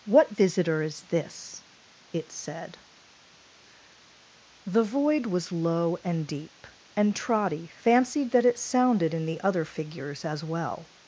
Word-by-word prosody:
"What 255 +1 +6
visitor 175 -5 +3
is 155 -1 -5
this?" 170 -2 -5 0.5
it - - -5
said. - - -9 1.9
The 225 +4 +3
void 280 +3 +1
was 180 -3 -2
low 170 0 0
and 165 -3 -2
deep, 150 +1 -9 0.3
and 210 0 +3
Trotty 185 -10 -1
fancied 250 +2 +3
that 245 -1 +5
it 240 -1 +4
sounded 245 -11 +3
in 160 -1 -2
the 160 0 -4
other 190 -4 +1
figures 155 -2 -8
as 155 0 -4
well. 165 0 -5
175 Hz, 130 wpm, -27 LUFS, 160-230 Hz, 1.9 s, What